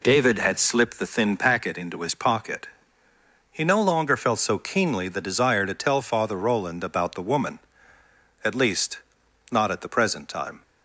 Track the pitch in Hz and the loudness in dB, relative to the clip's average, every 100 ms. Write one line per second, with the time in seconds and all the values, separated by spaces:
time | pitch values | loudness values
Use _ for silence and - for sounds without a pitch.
0 | - 147 123 101 98 95 - 120 117 - | 6 6 6 4 0 0 2 2 2 0
1 | 95 - 104 98 127 117 90 85 90 82 | -4 0 0 2 0 0 -2 -6 -8 -8
2 | 82 - 127 113 - 73 - - _ _ | -8 -2 0 -2 -4 -10 -12 -20 _ _
3 | _ _ _ _ _ - 160 208 196 165 | _ _ _ _ _ -4 2 4 4 2
4 | 151 127 127 110 - 101 - 190 180 104 | 2 2 2 0 0 -2 0 0 2 0
5 | 92 92 92 95 127 107 95 95 147 139 | -2 -4 -4 0 2 2 0 -2 0 0
6 | - 113 110 98 110 120 90 87 90 90 | 0 0 0 0 0 0 -2 -6 -4 -2
7 | 87 - 92 139 95 73 _ _ - _ | -2 -4 -2 -2 -2 -8 _ _ -20 _
8 | _ _ _ _ 110 113 123 90 - - | _ _ _ _ -4 2 0 2 -4 -8
9 | _ _ _ _ - 117 104 87 - - | _ _ _ _ -4 0 0 -2 -2 0
10 | 110 82 71 87 69 - _ _ | 0 -2 -8 -8 -8 -10 _ _